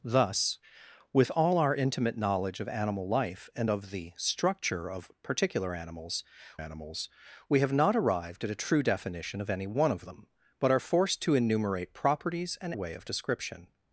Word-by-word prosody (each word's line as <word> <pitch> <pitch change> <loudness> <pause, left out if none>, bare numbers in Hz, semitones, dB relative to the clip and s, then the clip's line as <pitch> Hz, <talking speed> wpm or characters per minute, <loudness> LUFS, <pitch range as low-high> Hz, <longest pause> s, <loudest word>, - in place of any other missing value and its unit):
Thus, 130 +1 +3 0.6
with 130 -3 +6
all 165 +2 +5
our 145 -2 +4
intimate 130 -4 0
knowledge 95 -3 -1
of - - -5
animal 105 -3 -3
life 100 -2 -1
and 115 -2 -1
of 100 -2 -1
the 90 -3 -9
structure 175 - 0
of 90 -2 -10
particular 90 -1 -1
animals 85 -1 -6 0.3
animals, 80 0 -8 0.4
we 140 - +6
have 135 0 +2
not 175 +11 +5
arrived 85 - 0
at 105 - -3
a 105 - -4
true 155 -3 +3
definition 95 -1 -2
of 105 - -7
any 95 -1 -2
one 150 +10 +3
of 90 - -4
them, - - -17 0.3
but 130 - +4
are 130 - +6
forced 180 +7 +2
to 155 - +4
enumerate 110 -7 +1
properties 170 +5 0
and 175 -2 -5
way 90 - -5
of - - -13
description. - - -4
105 Hz, 170 wpm, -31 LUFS, 90-140 Hz, 0.6 s, with